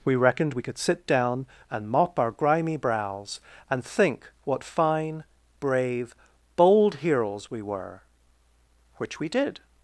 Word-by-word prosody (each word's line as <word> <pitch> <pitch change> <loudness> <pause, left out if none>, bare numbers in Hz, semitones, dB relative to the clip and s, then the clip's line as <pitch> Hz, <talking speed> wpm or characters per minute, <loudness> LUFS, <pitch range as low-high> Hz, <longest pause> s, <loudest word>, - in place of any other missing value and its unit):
We 135 - +3
reckoned 130 +5 +3
we 125 -1 -5
could - - -9
sit 175 -1 -1
down 125 -1 +1 0.2
and 110 -3 -7
mop 175 +8 +2
our 115 - +2
grimy 155 +4 +1
brows 100 -5 -3 0.3
and - - -1
think - - +2 0.2
what - - -2
fine, 155 -1 0 0.4
brave, 125 -3 -1 0.4
bold 205 +4 +7
heroes 115 - -1
we 120 -3 -7
were! 100 -3 -8 1.0
Which - - -8
we 155 - -3
did. 260 +9 -1
135 Hz, 140 wpm, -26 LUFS, 115-160 Hz, 1.0 s, bold